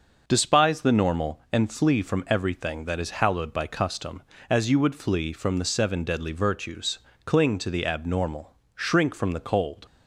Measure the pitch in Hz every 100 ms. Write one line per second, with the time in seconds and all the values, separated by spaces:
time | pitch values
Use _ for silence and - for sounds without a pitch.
0 | _ _ _ 123 - 151 156 156 135 113
1 | 92 85 78 76 _ 117 110 - 156 127
2 | 92 95 - 107 92 90 85 78 80 85
3 | 85 - 107 90 78 82 78 - 95 -
4 | - 87 _ - - 117 113 139 143 139
5 | - 90 80 82 98 92 90 - 104 90
6 | 82 80 80 80 101 95 - 85 - -
7 | _ _ - 156 147 101 - 87 82 80
8 | 82 92 87 76 78 _ _ - - 170
9 | 151 - 98 82 - 104 78 - - _